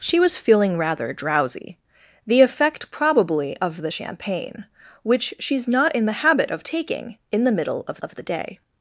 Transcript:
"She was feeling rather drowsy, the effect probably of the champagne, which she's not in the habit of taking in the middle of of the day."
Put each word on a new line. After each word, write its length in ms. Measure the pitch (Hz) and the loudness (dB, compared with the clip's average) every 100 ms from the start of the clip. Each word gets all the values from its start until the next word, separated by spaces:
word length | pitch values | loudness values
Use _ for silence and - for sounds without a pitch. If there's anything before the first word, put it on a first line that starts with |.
"She 160 | - 339 | 2 2
was 160 | 359 | 4
feeling 440 | - - 214 202 170 | 2 4 4 4 0
rather 340 | 160 156 120 | -2 -2 -6
drowsy, 640 | - 147 151 131 - - - _ _ _ _ | -6 0 0 0 -4 -14 -20 _ _ _ _
the 160 | - 247 | 2 6
effect 480 | 254 - 302 302 - | 6 4 0 0 -16
probably 640 | - 302 302 170 156 143 - | -2 2 4 2 0 -4 -4
of 260 | 175 165 | -6 -4
the 80 | 156 | -8
champagne, 760 | - - 175 - 175 - - - _ - _ | -6 -10 -10 -6 -6 -8 -14 -20 _ -20 _
which 320 | 214 247 - - | 0 0 0 -6
she's 260 | - 269 240 | -4 -2 0
not 260 | 247 311 | 2 2
in 120 | 233 | 0
the 180 | 214 214 | 0 2
habit 280 | 311 285 156 | 2 2 0
of 120 | 156 | -4
taking 540 | - 330 320 62 - - _ | -4 -6 -4 -6 -8 -18 _
in 100 | 214 | 0
the 80 | 247 | 2
middle 320 | 196 131 127 - | 2 0 -4 -6
of 140 | - | -8
of 140 | 139 - | -10 -10
the 60 | |
day." 380 | 156 170 - 190 _ _ | -6 -6 -6 -14 _ _